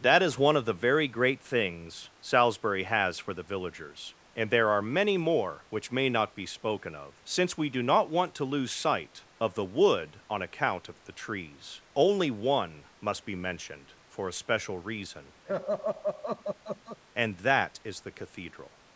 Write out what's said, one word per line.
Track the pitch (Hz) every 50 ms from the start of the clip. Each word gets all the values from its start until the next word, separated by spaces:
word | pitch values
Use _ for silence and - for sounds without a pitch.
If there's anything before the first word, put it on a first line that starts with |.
That | 123 123 147 175 190
is | 165 123 127
one | 139 147 156
of | 143 117
the | 113 101 85
very | 113 120 135 156 156
great | 131 113 113 123 127 135 127 -
things | - 135 120 107 90 85 85 82 82 - - - - - -
Salisbury | - - - 127 120 120 107 - - 107 101 95 92
has | 90 113 107 98 90 87 -
for | - - 92
the | 90 82
villagers, | 80 101 95 90 85 80 - 78 71 73 - - - - _ - - -
and | 120 113 104
there | 123 117 113
are | 107 104 101
many | 101 110 135 180 208 208 196
more | 180 165 160 165 131 101 87 73 69 - -
which | 110 107 - -
may | 123 131 135 131
not | 120 113 107 - -
be | - 92
spoken | - - - - 110 107 98 - 90 78
of, | 73 71 71 - - -
since | - - 185 180 180 -
we | - 156 147
do | 123 127 120
not | 127 156 214 196 -
want | 160 175 180 156 -
to | - 143 131
lose | 143 143 131 117
sight | - - - 160 131 92 80 - - - - - - -
of | 113 107 -
the | 110 101
wood | 92 101 139 196 196 127 90 80 76 - - - -
on | 107 101
account | 90 - - - 147 120 98 87 -
of | - 85 -
the | - -
trees; | - - - - 107 98 85 76 71 67 - - - - - _ -
only | 139 151 196 208 196 180 143
one | 117 101 104 131 143 127 95 85 80 73 71 - - -
must | 104 107 98 - -
be | - 98
mentioned | 90 90 92 87 80 - - 76 73 69 - - - -
for | - - - 98 92
a |
special | 85 - - - 117 110 - - 98 90
reason, | 82 104 113 107 98 - - 76 69 71 - - - - 196 - - - - - - 214 - - - - - - - - 226 - - 202 - - - - 208 - - 226 226 - - - -
and | - 117 110 95 87
that | 95 131 135 123 95 78 - - -
is | 110 95 -
the | - 98
cathedral. | - - 104 - - - 87 82 - - 65 - - - - - -